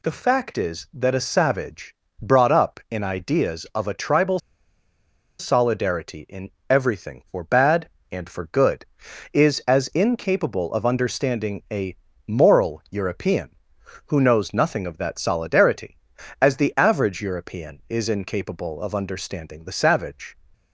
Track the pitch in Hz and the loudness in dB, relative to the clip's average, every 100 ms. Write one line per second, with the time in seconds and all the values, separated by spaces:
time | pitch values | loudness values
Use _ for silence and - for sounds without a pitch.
0 | - - 240 262 - - 87 82 - 139 | -6 -2 0 0 -2 -4 -4 -6 -14 -2
1 | 127 127 - - 156 95 78 - - _ | 0 0 0 0 2 0 -6 -12 -20 _
2 | _ - 104 135 120 156 107 - _ 110 | _ -16 4 6 6 4 2 -4 _ -6
3 | 98 95 92 160 98 85 - 110 101 101 | -4 -4 -2 0 0 -4 -8 -6 -4 -6
4 | - 151 185 185 _ _ _ _ _ _ | 0 0 2 -2 _ _ _ _ _ _
5 | _ _ _ - - 127 120 104 101 87 | _ _ _ -16 0 2 4 2 0 -2
6 | - 78 - 95 95 _ _ 135 127 104 | -6 -16 -14 -12 -14 _ _ 2 2 -4
7 | - 62 _ 92 85 123 139 170 165 _ | -10 -16 _ -12 2 4 4 2 -4 _
8 | _ 92 87 - 82 135 123 69 - _ | _ -10 -8 -10 -4 2 2 0 -12 _
9 | - - - 143 151 139 - 135 131 160 | -20 -20 -2 4 4 2 2 2 2 0
10 | 220 240 - 185 139 95 85 107 117 123 | 0 0 -2 -2 -2 -2 -2 0 0 0
11 | 127 - 131 117 104 98 _ 104 95 - | -2 -2 -2 -2 -4 -6 _ -6 -6 -8
12 | _ _ - 113 180 160 90 76 _ 101 | _ _ -6 4 6 6 4 -6 _ -4
13 | 92 - 185 151 71 _ _ _ - - | -4 -2 -2 -2 -4 _ _ _ -20 -20
14 | _ 147 131 113 95 104 160 110 90 85 | _ 2 4 2 0 -2 -2 -2 -8 -6
15 | 85 - - 85 82 151 180 107 - _ | -8 -4 -2 -2 0 4 4 2 -10 _
16 | _ _ - - 139 135 143 - 180 175 | _ _ -20 4 4 4 0 4 2 2
17 | 113 87 101 90 - 92 78 73 - 117 | 0 -2 -6 -6 -8 -12 -12 -16 -6 -4
18 | 107 104 92 104 92 87 87 76 98 101 | -2 -2 -2 -6 -6 -8 -8 -6 -4 -4
19 | 95 92 - 90 80 76 82 - 156 160 | -4 -6 -8 -10 -10 -14 -12 0 0 0
20 | 78 - - - _ _ _ | -4 -12 -20 -20 _ _ _